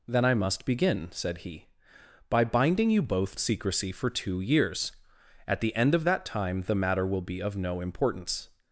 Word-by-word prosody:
"Then 125 +1 +3
I 130 - +6
must 95 -5 0
begin," 125 - +1
said 85 0 -4
he, 85 -8 -13 0.6
"by 115 0 +5
binding 155 - +3
you 215 -2 +5
both 95 - -2
secrecy 100 -3 0
for 125 +7 -3
two 95 -5 -3
years; 145 +10 +2 0.5
at - - -1
the 110 -1 -1
end 130 +8 +4
of 170 - +2
that 185 +2 +2
time 95 -3 -3
the 110 +3 -1
matter 95 -1 +1
will 95 0 -1
be 90 +1 -7
of 105 -1 -4
no 90 -1 -3
importance. 90 -1 -3
100 Hz, 185 wpm, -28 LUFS, 95-125 Hz, 0.6 s, I